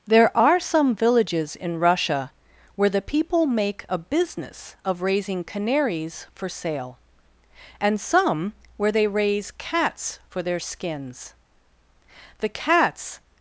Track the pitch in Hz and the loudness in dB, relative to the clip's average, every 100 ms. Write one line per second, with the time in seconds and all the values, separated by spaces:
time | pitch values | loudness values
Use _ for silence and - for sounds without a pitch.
0 | - 220 226 - 247 359 - 320 277 214 | 4 6 6 6 4 4 2 2 2 4
1 | 233 240 196 165 151 - 170 165 170 180 | 4 4 2 -2 -4 -6 -6 2 2 2
2 | - 143 131 _ _ _ _ - 202 196 | 0 -2 -4 _ _ _ _ 0 2 2
3 | 196 302 320 339 311 233 202 202 - 175 | 0 -2 0 2 2 2 0 -4 -6 -6
4 | 165 311 349 - 139 - - - 190 175 | -2 -2 -2 -4 -10 -14 -20 -8 -4 -2
5 | 190 196 196 185 170 208 208 285 277 165 | 0 0 -2 -6 -6 -4 -2 0 0 -2
6 | 160 - - - 185 - 170 147 127 127 | -6 -10 -20 -10 -8 -6 -6 -4 -8 -14
7 | _ _ _ _ _ - - - 208 214 | _ _ _ _ _ -20 -20 -2 -2 -2
8 | - 349 370 156 190 - - - 208 214 | 2 2 2 0 -4 -8 -20 -2 0 2
9 | 214 202 208 202 196 - - 339 302 - | 0 0 0 -2 -6 -14 -4 0 0 -2
10 | - - _ 185 175 175 - - 175 151 | -12 -12 _ -6 -4 -4 -6 -8 -6 -6
11 | 135 127 - _ _ _ _ _ _ _ | -10 -14 -20 _ _ _ _ _ _ _
12 | _ - - _ 214 - - 339 208 - | _ -20 -20 _ -6 -4 2 4 4 -2
13 | - - _ _ | -16 -18 _ _